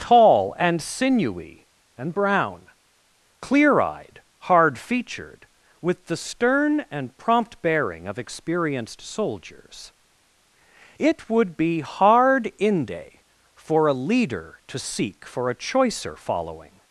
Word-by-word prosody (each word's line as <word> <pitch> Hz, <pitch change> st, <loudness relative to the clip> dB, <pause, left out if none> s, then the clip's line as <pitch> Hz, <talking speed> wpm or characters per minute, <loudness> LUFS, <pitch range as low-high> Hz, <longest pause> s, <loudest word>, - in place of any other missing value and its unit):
Tall 235 Hz, -3 st, +6 dB
and 170 Hz, -1 st, +1 dB
sinewy, 195 Hz, -, -2 dB, 0.3 s
and 170 Hz, -, -8 dB
brown, 200 Hz, -, -1 dB, 0.7 s
clear 285 Hz, +2 st, +5 dB
eyed, -, -, -7 dB, 0.2 s
hard 165 Hz, -8 st, +4 dB
featured, 245 Hz, -, -7 dB, 0.4 s
with 180 Hz, 0 st, -3 dB
the 165 Hz, -, -4 dB
stern 285 Hz, -, 0 dB
and 140 Hz, -4 st, -9 dB
prompt 230 Hz, 0 st, 0 dB
bearing 145 Hz, -, -1 dB
of 100 Hz, -, -9 dB
experienced 140 Hz, -, -5 dB
soldiers, 215 Hz, -2 st, -9 dB, 1.1 s
it 310 Hz, -6 st, 0 dB
would 225 Hz, -8 st, +1 dB
be 165 Hz, 0 st, 0 dB
hard 230 Hz, -, +4 dB
inde 185 Hz, -, -2 dB, 0.3 s
for 155 Hz, -1 st, +1 dB
a 145 Hz, -, +3 dB
leader 135 Hz, -, -2 dB
to -, -, -10 dB
seek -, -, -6 dB
for 125 Hz, -1 st, -5 dB
a 125 Hz, -, -4 dB
choicer 260 Hz, -5 st, -1 dB
following. 80 Hz, -3 st, -8 dB
175 Hz, 115 wpm, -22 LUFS, 145-235 Hz, 1.1 s, Tall